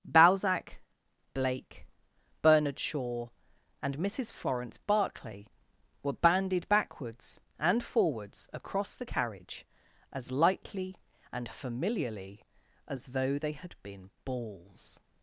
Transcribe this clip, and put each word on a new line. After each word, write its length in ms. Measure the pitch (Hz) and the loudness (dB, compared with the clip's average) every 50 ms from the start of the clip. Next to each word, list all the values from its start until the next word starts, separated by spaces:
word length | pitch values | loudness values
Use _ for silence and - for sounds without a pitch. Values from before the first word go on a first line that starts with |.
| _ | _
Balzac, 720 | 131 127 160 165 180 196 190 208 196 185 - - - - - - _ _ _ _ _ _ _ _ _ _ | 6 8 10 10 10 8 4 0 0 -2 -2 -4 -10 -16 -16 -16 _ _ _ _ _ _ _ _ _ _
Blake, 500 | 135 131 131 127 131 - _ - - - - _ _ _ _ _ _ _ _ _ _ | -2 0 0 -2 -4 -8 _ -18 -18 -18 -18 _ _ _ _ _ _ _ _ _ _
Bernard 380 | - 160 156 151 151 147 139 - | 6 6 6 8 4 0 -4 -4
Shaw, 500 | - - - 143 127 123 120 120 117 117 _ _ _ _ - _ _ _ _ _ - | -6 -4 -4 -4 -4 -2 -4 -4 -6 -8 _ _ _ _ -20 _ _ _ _ _ -4
and 160 | 143 135 139 | -4 -2 -2
Missus 320 | 175 202 - - - - | -2 -2 0 -2 -2 -4
Florence 480 | - - - 160 127 123 123 117 - - | -6 -4 -2 -2 -2 -2 -2 -6 -10 -8
Barclay 680 | _ - 208 214 196 - - - - 117 110 104 101 - _ _ _ _ _ _ _ _ _ _ | _ 2 2 2 2 0 -4 -10 -12 -12 -12 -12 -16 -18 _ _ _ _ _ _ _ _ _ _
were 120 | - 143 127 | -4 -4 -2
bandied 540 | - - 170 180 190 196 185 185 175 165 | 4 6 6 6 6 0 0 -2 -2 2
backwards 720 | _ 208 208 - - - - 139 117 113 - - - - - _ _ _ - | _ 2 2 2 0 -8 -10 -8 -8 -8 -4 -2 -2 -2 -2 _ _ _ -2
and 240 | 143 165 202 240 - | 0 2 2 0 -2
forwards 680 | - - 233 196 165 127 110 104 104 - - - - | 2 2 4 4 4 2 -2 -8 -8 -10 -12 -10 -8
across 440 | - 131 - - - 196 202 - - | -10 -10 -10 -4 -2 -2 -2 -2 -4
the 100 | - 247 | -6 -6
carriage 640 | - - 131 123 117 104 92 - - - - - _ _ _ _ _ _ _ _ _ - | -4 -2 0 0 -2 -4 -10 -12 -12 -14 -14 -14 _ _ _ _ _ _ _ _ _ -6
as 180 | 139 127 - | -6 -4 -2
lightly 680 | 127 135 151 - - - - - - 196 185 185 185 - _ _ _ _ _ - | 2 4 4 4 4 0 -8 -8 -6 -6 -6 -6 -8 -14 _ _ _ _ _ -8
and 160 | - 123 120 - | -8 -6 -6 -6
familiarly 960 | - - - 127 117 120 156 208 247 208 139 117 110 101 95 95 101 101 - _ _ - _ _ _ _ _ | -10 -8 -6 -4 -2 0 0 0 0 0 -2 -2 -4 -6 -8 -10 -14 -16 -20 _ _ -20 _ _ _ _ _
as 200 | - 139 131 - | -6 -6 -6 -6
though 300 | - 123 135 131 135 139 | -4 -2 0 0 2 0
they 160 | 143 156 151 151 | 0 -2 -4 -4
had 220 | - - 175 - - | -6 -10 -12 -12 -12
been 280 | _ 104 98 98 92 92 _ _ _ | _ -12 -12 -10 -14 -16 _ _ _
balls. 760 | - 131 123 117 110 101 87 87 101 95 - - - - - _ _ _ _ | -4 -4 -4 -4 -6 -8 -12 -16 -20 -12 -10 -10 -10 -10 -14 _ _ _ _